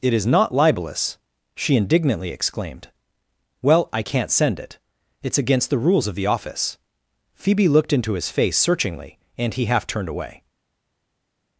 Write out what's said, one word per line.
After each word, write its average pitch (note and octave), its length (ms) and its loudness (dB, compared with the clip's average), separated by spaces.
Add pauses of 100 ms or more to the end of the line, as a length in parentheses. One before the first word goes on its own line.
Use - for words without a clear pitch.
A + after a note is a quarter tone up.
"It B2+ 120 2
is G#2 120 2
not D3+ 280 2
libelous!" B2 640 0 (360)
she - 220 0
indignantly G#2+ 560 0
exclaimed. D2+ 560 -8 (720)
"Well, D#3 320 4
I A2+ 80 -2
can't A2+ 320 -2
send C3 280 0
it; - 180 -14 (460)
it's C3+ 160 -2
against B2+ 320 0
the B2+ 80 2
rules C#3+ 280 2
of F#2+ 80 -4
the F#2+ 120 -2
office." - 500 -4 (560)
Phoebe G3 340 2
looked D3+ 260 4
into A2+ 200 0
his F2+ 160 -4
face A2 280 0
searchingly E2 600 -2 (200)
and A#2+ 160 -2
he A#2+ 120 -2
half G2+ 220 0
turned G2 220 -6
away. D2+ 340 -8 (1160)